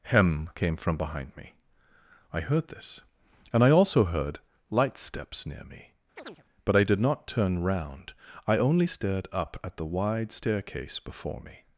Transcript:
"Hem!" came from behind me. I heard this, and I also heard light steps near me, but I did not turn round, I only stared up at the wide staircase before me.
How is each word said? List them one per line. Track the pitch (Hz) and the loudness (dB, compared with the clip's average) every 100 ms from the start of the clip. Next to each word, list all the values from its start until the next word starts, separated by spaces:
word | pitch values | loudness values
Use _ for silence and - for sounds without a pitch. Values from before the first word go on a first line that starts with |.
"Hem!" | - 120 90 76 80 | 4 6 6 2 -4
came | - 87 80 | -2 -2 0
from | - | -2
behind | 78 76 76 65 | -2 -4 -6 -10
me. | - - _ _ _ _ _ _ _ _ | -14 -20 _ _ _ _ _ _ _ _
I | 80 | -6
heard | 82 156 - | 0 -2 -2
this, | - - - _ _ _ _ - | -14 -12 -14 _ _ _ _ -2
and | 117 | 4
I | 123 | 8
also | 160 196 135 | 8 6 4
heard | 90 85 71 73 _ _ _ | 4 2 -2 -6 _ _ _
light | 107 131 - | 0 0 -2
steps | - - 71 - | -8 -10 -10 -10
near | - - | -10 -12
me, | - - - _ _ - - - _ _ | -14 -18 -20 _ _ -18 -16 -18 _ _
but | - 101 | 2 4
I | |
did | 101 101 | 6 4
not | 123 147 - | 2 0 -4
turn | - 98 90 | -2 0 0
round, | 90 95 73 71 - - - - - | 0 -2 -4 -12 -18 -20 -20 -10 0
I | 110 | 2
only | 127 175 | 4 2
stared | 175 - 98 95 - | 0 -2 -2 -2 -2
up | 92 80 - | -6 -6 -8
at | 92 - | -10 -8
the | 80 | -4
wide | 90 101 113 110 | -2 -2 -2 -4
staircase | - 113 104 - 65 65 - | -4 -2 -2 -4 -10 -10 -10
before | - - 78 - | -12 -10 -8 -8
me. | - - _ | -12 -20 _